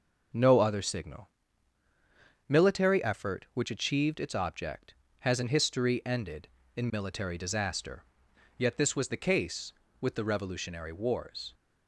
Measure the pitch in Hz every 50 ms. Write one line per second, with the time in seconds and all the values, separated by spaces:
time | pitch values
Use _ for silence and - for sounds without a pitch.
0 | _ _ _ _ _ _ - 117 123 131 131 113 104 110 104 101 92 - - 90
1 | 76 78 67 - 98 _ _ _ _ _ _ _ _ _ _ _ _ _ _ _
2 | _ _ _ _ - - _ _ _ - 135 156 180 196 190 - 190 185 190 190
3 | - 110 101 - - 101 92 - - _ _ 123 117 - 110 - - - 143 139
4 | 147 151 156 - - - - 104 92 82 - - 85 78 67 - _ - - _
5 | _ _ _ _ - 127 127 110 127 110 139 156 - - - 131 123 123 123 117
6 | - 123 123 123 110 87 78 76 - - _ _ _ _ _ 123 120 120 107 104
7 | 98 95 - - 101 90 87 85 92 90 107 107 101 92 85 - - 67 67 -
8 | - _ _ _ _ _ _ _ - _ _ - 123 120 - - 147 143 - 147
9 | 127 - 117 110 - 180 190 160 92 87 - - - - _ _ _ _ _ _
10 | - 127 - - 107 107 104 101 101 95 90 82 - - 87 85 80 80 82 92
11 | 107 123 117 82 - - _ - - - - _ _ _ _ _ _